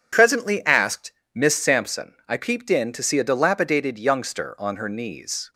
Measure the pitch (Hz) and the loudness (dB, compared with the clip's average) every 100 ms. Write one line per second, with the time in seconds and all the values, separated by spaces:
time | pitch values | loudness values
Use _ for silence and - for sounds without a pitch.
0 | _ - 233 247 202 208 - 131 143 - | _ 6 6 4 -2 -2 2 4 2 -4
1 | - _ _ 117 147 - - 127 101 - | -12 _ _ 0 0 2 2 2 0 -10
2 | - _ - 120 - 240 240 160 117 117 | -12 _ -8 -6 -4 -4 0 0 0 -4
3 | - 147 123 127 160 190 156 147 135 107 | -2 0 0 2 2 2 0 0 0 -2
4 | 120 135 - - 73 - 101 104 107 107 | 0 0 -2 -8 -10 -6 -6 -4 -6 -6
5 | 117 69 - - - | -8 -10 -10 -10 -10